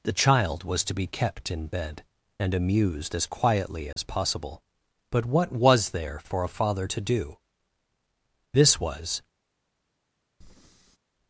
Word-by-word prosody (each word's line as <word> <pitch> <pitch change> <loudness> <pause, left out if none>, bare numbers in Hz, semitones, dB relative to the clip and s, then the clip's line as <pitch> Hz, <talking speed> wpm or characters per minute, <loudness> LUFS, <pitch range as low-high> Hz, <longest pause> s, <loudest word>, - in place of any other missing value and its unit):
The - - -2
child 120 - +3
was 90 -1 0
to - - -3
be 95 - -3
kept 90 - -4
in 80 -3 -6
bed 80 -3 -7 0.4
and 95 -2 -1
amused 90 -4 0
as 85 -1 0
quietly 95 -9 -1
as 70 - -6
possible; - - -4 0.5
but 120 -2 0
what 165 +8 +1
was 125 -4 +6
there 75 -4 -7
for 90 +2 -3
a - - -5
father 105 -3 -2
to 115 - -4
do? 120 +2 -3 1.1
This 145 +2 +8
was 80 0 -4
95 Hz, 135 wpm, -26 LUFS, 85-115 Hz, 1.1 s, This